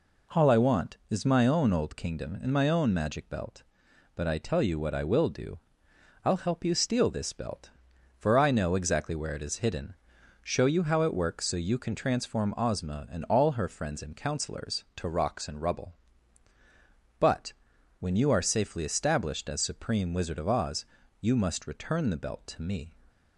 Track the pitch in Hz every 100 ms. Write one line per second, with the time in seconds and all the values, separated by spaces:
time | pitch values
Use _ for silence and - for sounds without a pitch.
0 | _ _ _ 170 147 113 127 104 80 -
1 | _ 107 135 131 120 165 127 85 76 -
2 | 87 80 69 98 127 139 143 165 139 90
3 | 76 87 - 73 - - _ _ _ _
4 | _ - 82 78 - 165 110 78 76 71
5 | 76 123 143 73 52 - _ _ _ _
6 | - _ 131 180 175 165 170 170 - 240
7 | 143 71 67 - 65 - - _ _ _
8 | _ _ 104 123 147 120 87 92 90 78
9 | - 80 76 73 73 - 117 78 71 -
10 | _ _ - _ - - 135 165 156 160
11 | 160 90 82 - - 90 85 123 - 104
12 | 135 123 - 113 104 - 117 98 85 73
13 | 67 85 - 113 151 120 90 - 76 76
14 | 76 78 143 151 - - - - - -
15 | 87 82 73 - - 73 82 85 - -
16 | _ _ _ _ _ _ _ _ _ _
17 | _ _ 160 - - - _ _ _ _
18 | 90 92 143 104 - 110 101 - 76 -
19 | 143 156 78 65 - 76 - 78 - 110
20 | 90 87 85 78 80 123 73 73 - _
21 | _ _ 104 127 92 - - 69 - 165
22 | 139 76 69 - - - 82 98 80 -
23 | - _ _